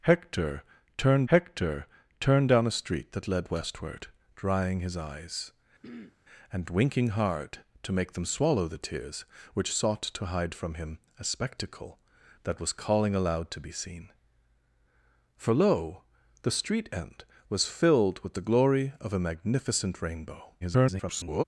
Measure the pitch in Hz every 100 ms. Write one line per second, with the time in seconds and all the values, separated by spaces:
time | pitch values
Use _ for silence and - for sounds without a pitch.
0 | - 175 - - 78 69 - _ _ -
1 | 131 139 127 175 175 - 85 71 - -
2 | _ _ 139 139 135 120 117 - - 82
3 | - - - 92 87 85 78 - 80 -
4 | - - _ - 98 95 92 92 90 87
5 | 78 73 82 - - _ _ _ - 240
6 | 208 _ _ - - 95 85 87 135 131
7 | 120 101 104 80 71 - _ _ - 92
8 | 90 - 85 - 151 123 82 80 - 73
9 | 67 - - - - - 95 - 113 107
10 | - - 90 90 87 - 85 82 80 78
11 | _ - - - 123 - 95 - - -
12 | _ _ - - - 85 82 - - 107
13 | 104 98 90 82 85 - - - 92 87
14 | 92 _ _ _ _ _ _ _ _ _
15 | _ _ _ _ - 123 208 117 80 87
16 | _ _ _ _ 123 - - 220 220 95
17 | 76 - - - _ 98 - - 170 139
18 | 98 90 92 - 87 120 135 135 135 -
19 | 101 95 87 82 101 127 - - 98 87
20 | 82 82 80 - - _ 90 127 131 92
21 | 92 - 82 -